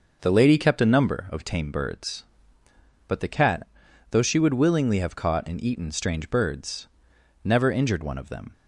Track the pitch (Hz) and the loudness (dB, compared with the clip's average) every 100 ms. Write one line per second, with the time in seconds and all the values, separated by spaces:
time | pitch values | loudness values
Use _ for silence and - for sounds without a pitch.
0 | _ _ 92 98 139 151 151 - 113 131 | _ _ 2 4 6 6 2 2 4 4
1 | 120 - 95 82 - 87 73 73 64 50 | 2 -4 -8 -10 -6 -6 -4 -4 -6 -8
2 | - - _ _ _ _ _ _ _ _ | -12 -14 _ _ _ _ _ _ _ _
3 | _ 98 90 - 139 87 - _ _ - | _ -6 -4 2 2 2 -8 _ _ -20
4 | _ 113 120 156 160 127 160 165 127 98 | _ 0 2 2 2 4 2 2 0 0
5 | 87 - 87 80 - 87 120 123 80 - | -2 -2 0 0 -2 -6 -4 -4 -6 -4
6 | 95 80 76 123 90 69 - - - _ | -4 -4 -2 -2 -2 -4 -12 -14 -16 _
7 | _ _ _ _ 92 120 131 113 135 90 | _ _ _ _ 0 2 2 0 0 -2
8 | 73 67 - - - _ | -4 -8 -10 -14 -14 _